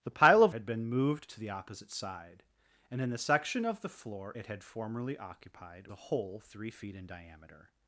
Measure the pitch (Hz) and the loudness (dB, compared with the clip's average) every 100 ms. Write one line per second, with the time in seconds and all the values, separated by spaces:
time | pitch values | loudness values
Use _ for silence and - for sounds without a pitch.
0 | - - 156 214 214 117 101 113 113 123 | -10 8 10 10 8 6 -4 -4 0 2
1 | 139 151 - - 107 98 - 101 104 - | 2 0 -8 -10 -8 -8 -10 -16 -12 -10
2 | 98 90 85 92 _ _ _ _ _ 131 | -8 -10 -14 -20 _ _ _ _ _ -4
3 | 127 120 - 147 - 254 226 214 185 - | -4 -2 2 2 2 -2 -2 -4 -10 -12
4 | 117 98 98 120 104 104 - 113 110 117 | -12 -10 -10 -12 -10 -10 -10 -8 -6 -6
5 | 127 143 95 92 - - 90 87 98 104 | -6 -8 -12 -16 -20 -18 -18 -16 -18 -18
6 | - 135 98 104 - 104 110 - 104 95 | -4 -4 -4 -10 -14 -12 -12 -10 -12 -12
7 | 90 87 85 80 78 78 - _ | -14 -14 -16 -20 -20 -20 -20 _